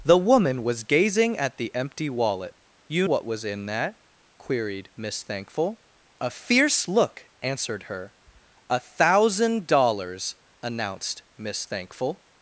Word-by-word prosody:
The 170 - +9
woman 180 - +4
was 120 -1 -2
gazing 215 - +4
at 135 -2 -2
the 115 - -5
empty 140 +4 -4
wallet. 110 -7 -2 0.3
'You 180 +5 +1
what 195 - +1
was 110 -1 -5
in 100 -1 -5
that?' 110 +2 -3 0.4
queried 105 -7 -5
Miss 105 -2 -5
Thankful. 155 - -4 0.4
A - - -2
fierce 285 +1 +4
look 210 +3 +1
answered 130 0 -3
her. - - -10 0.6
'A 125 0 +2
thousand 210 - +3
dollars!' 105 - +2 0.3
announced 115 -5 -5
Miss - - -5
Thankful. - - -6
130 Hz, 130 wpm, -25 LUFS, -, 0.6 s, The